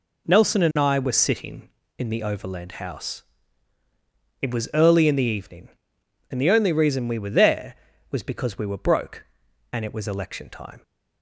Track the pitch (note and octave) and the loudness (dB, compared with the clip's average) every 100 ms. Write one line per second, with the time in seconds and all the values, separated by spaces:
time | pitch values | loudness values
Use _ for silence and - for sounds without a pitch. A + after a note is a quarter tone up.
0 | _ _ - F#3+ G#3+ G3+ E3+ D#3 C#3+ C#3 | _ _ 4 4 4 4 2 4 2 2
1 | C3 - - B2 G#2+ A2 - _ _ - | 0 0 0 -2 -4 -14 -16 _ _ -8
2 | A#2 A2+ G#2+ G#2 F#2+ F#2 F2 - F#2 D2 | -4 -2 -2 -4 -6 -8 -10 -10 -10 -8
3 | - - _ _ _ _ _ _ _ _ | -10 -12 _ _ _ _ _ _ _ _
4 | _ _ _ _ C3 A#2+ A#2 D#3 E3 E3+ | _ _ _ _ -6 -4 -2 4 6 6
5 | D#3 C#3 A#2+ G#2+ - F2 - _ _ _ | 4 2 0 -2 -8 -18 -20 _ _ _
6 | _ _ _ B2 C#3+ A3+ G3+ D#3 D3+ C3+ | _ _ _ 0 2 4 2 2 2 2
7 | A#2+ A#2 G2+ A#2 G3+ G#2+ B2 - _ _ | -2 -4 0 4 4 2 -8 -18 _ _
8 | _ B2+ - A#2 B2 - G#2 G2+ - D#3 | _ -6 -4 -4 -6 -4 -6 -2 0 0
9 | - - - _ _ _ _ A#2+ A2 A2+ | 0 -16 -20 _ _ _ _ -6 -6 -6
10 | G#2 G2 F#2+ - C#3 - - - _ _ | -4 -6 -6 -10 -14 -14 -16 -16 _ _
11 | _ _ | _ _